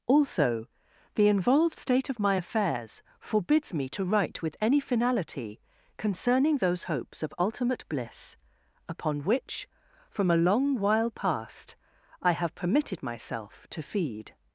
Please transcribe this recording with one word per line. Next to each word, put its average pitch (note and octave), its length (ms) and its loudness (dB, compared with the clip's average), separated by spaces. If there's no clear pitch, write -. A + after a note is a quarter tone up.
Also, C3 600 2
the G#3 120 6
involved B3 500 4
state C4 340 0
of A#3+ 100 -6
my G3+ 160 2
affairs F3 680 -2
forbids G#3+ 540 0
me C#3 160 0
to - 140 -4
write - 380 0
with D#3 180 -4
any B3+ 200 4
finality A3+ 800 -2
concerning C4 600 2
those F3+ 260 0
hopes - 420 -4
of D3+ 160 -6
ultimate A#3+ 480 -2
bliss - 480 -4
upon D3+ 360 -4
which, - 440 -2
from F#3 200 0
a E3+ 80 6
long A#3 420 2
while A3 300 2
past, - 680 -4
I F3+ 100 4
have E3 240 -2
permitted G3 460 -2
myself A#2 680 -8
to D#3+ 120 -8
feed. B2 540 -6